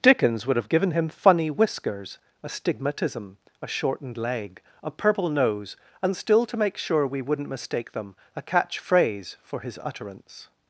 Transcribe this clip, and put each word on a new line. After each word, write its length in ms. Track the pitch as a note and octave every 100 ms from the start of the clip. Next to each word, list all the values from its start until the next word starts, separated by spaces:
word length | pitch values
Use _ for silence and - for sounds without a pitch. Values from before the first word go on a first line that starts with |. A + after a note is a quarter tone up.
Dickens 460 | C4 C4 B2+ A2+ A#2+
would 80 |
have 140 | A#2+ G#2+
given 220 | D#3+ F#3
him 200 | E3 D#3+
funny 400 | - G3 F3 D#3
whiskers, 680 | C#3+ A3 - - G2+ G2 - _ _
astigmatism, 920 | - - - A#2 C#3 - D#3+ B2+ G2+ G2 _ _
a 60 | -
shortened 480 | - C3+ - C3+ A#2
leg, 440 | A#2 B2 G#2 F#2 _ _
a 80 | D#3
purple 400 | - G#3+ G#3 F3
nose, 460 | D3 B2 G#2 G2+ - _ _
and 120 | F#3
still 300 | F#3 - A3 A#3+
to 100 | A3+
make 200 | G#3 -
sure 300 | - D#3+ C#3
we 160 | C3+
wouldn't 260 | B2+ C#3+ C#3+
mistake 440 | C3 - B2+ -
them 220 | A#2+ G2+ F#2 _ -
a 60 |
catch 360 | - F3+ - -
phrase 600 | - F#3 C3+ G2+ F#2+ -
for 180 | _ C3
his 180 | C3 -
utterance. 680 | C#3 - G#2 G2 _ - - _